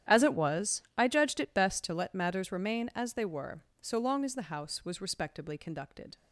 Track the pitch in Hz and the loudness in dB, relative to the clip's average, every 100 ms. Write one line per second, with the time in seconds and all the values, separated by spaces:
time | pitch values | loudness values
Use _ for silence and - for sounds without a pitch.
0 | - 220 285 160 147 160 208 - _ - | 6 6 8 4 2 2 -2 -4 _ 2
1 | 247 302 294 - - - 190 - - 165 | 4 4 2 0 0 2 2 2 -4 -4
2 | 180 190 175 190 185 180 202 233 233 - | -4 0 0 0 -4 -4 -2 -2 -4 -4
3 | 240 240 208 151 135 156 _ _ - 233 | -4 -2 -4 -4 -8 -10 _ _ -4 0
4 | 247 277 277 254 165 151 151 - 175 180 | 0 0 -2 -4 -6 -8 -6 -8 -6 -6
5 | 190 - 156 - 156 151 - 151 143 - | -6 -4 -4 -6 -8 -8 -8 -8 -10 -14
6 | - - _ | -16 -18 _